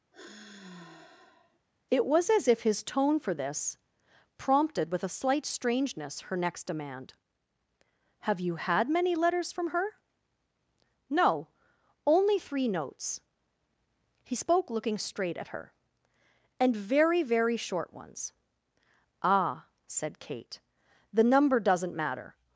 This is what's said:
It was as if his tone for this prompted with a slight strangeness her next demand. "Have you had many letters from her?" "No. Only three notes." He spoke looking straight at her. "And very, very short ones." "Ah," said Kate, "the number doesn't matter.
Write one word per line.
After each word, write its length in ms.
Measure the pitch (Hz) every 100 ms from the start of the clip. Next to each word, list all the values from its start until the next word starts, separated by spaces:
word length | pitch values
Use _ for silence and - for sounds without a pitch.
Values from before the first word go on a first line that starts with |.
| _ - - 208 208 202 190 175 170 160 160 - - _ _ _ _ _ _
It 160 | 262 233
was 240 | 311 349
as 180 | 440 254
if 140 | 226
his 220 | 226 202
tone 340 | - 269 277 302
for 160 | 208
this 420 | 156 135 151 - - _ _ _ _ _ -
prompted 540 | - 277 311 - 165
with 120 | 180
a 40 | 185
slight 360 | - 262 294
strangeness 800 | - - 247 247 277 - 147 -
her 140 | - 180
next 300 | 175 - -
demand. 480 | 156 143 131 123 _ _ _ _ _ _ _ _ _ _ _
"Have 200 | - 185
you 160 | 180 165
had 320 | - 175 240
many 280 | 330 359 330
letters 360 | 339 349 330
from 180 | - 339
her?" 260 | 349 403 _ _ _ _ _ _ _ _ _ _ _ _
"No. 380 | 302 294 156 156 _ _ _ _ _ -
Only 320 | 330 403
three 320 | 415 - 277 254
notes." 540 | 185 135 - - - _ _ _ _ _ _ _ _ _ _
He 120 | -
spoke 340 | 247 - 349 359
looking 280 | 226 220 214
straight 400 | - - 180 -
at 100 | 202
her. 240 | - - _ _ _ _ _ _ _ _ _
"And 160 | 254
very, 480 | 214 196 277 320 349
very 340 | 269 233 233 233
short 360 | - 180 -
ones." 400 | 110 80 - - _ _ _ _ _ _ _ _ _
"Ah," 440 | 175 196 165 143 - _ _
said 320 | - 151 175
Kate, 400 | - 123 - - _ _ _ _ _
"the 120 | 202
number 360 | 233 269 285 254
doesn't 360 | 196 180 180
matter. 420 | 160 147 127 104 _ _